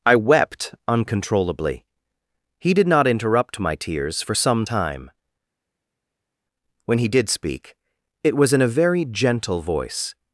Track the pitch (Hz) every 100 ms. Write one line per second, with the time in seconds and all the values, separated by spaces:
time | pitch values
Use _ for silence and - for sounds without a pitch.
0 | 120 120 110 151 143 - - - - 117
1 | 110 104 - 104 87 78 78 62 _ _
2 | _ _ _ _ _ _ 170 190 180 156
3 | 139 113 113 117 - - 90 76 - 76
4 | 71 - - 104 135 117 107 113 82 69
5 | 64 _ _ _ _ _ _ _ _ _
6 | _ _ _ _ _ _ _ _ - 117
7 | 117 127 110 - 82 64 - _ _ _
8 | _ _ 156 139 139 135 123 123 175 180
9 | 143 104 123 120 - 87 80 78 60 -
10 | - - _